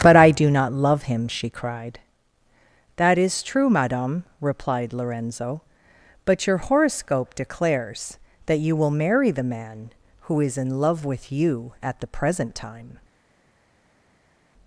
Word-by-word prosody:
"But 170 -1 +11
I 160 -1 +12
do 150 0 +3
not 135 -3 +2
love 140 +1 +2
him," 120 -3 -3
she 115 0 -4
cried. 120 0 -9 1.0
"That 175 +1 +5
is 185 -1 +1
true, 270 0 +1
madame," 130 - 0 0.2
replied 130 -4 -3
Lorenzo; 120 +3 -6 0.6
"but 190 -1 +2
your 190 -2 +2
horoscope 265 - +1
declares 135 -4 -3 0.3
that 155 -2 +1
you 160 +1 0
will 155 -1 +2
marry 210 - +2
the 135 -7 -4
man 115 -2 -8 0.3
who 160 -3 -2
is 140 -4 -1
in 130 0 -3
love 155 +1 0
with 130 -2 -6
you 135 -5 -2
at 130 -2 -6
the 120 - -9
present 145 -2 -3
time." 115 +2 -14
140 Hz, 140 wpm, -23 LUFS, 120-160 Hz, 1.0 s, I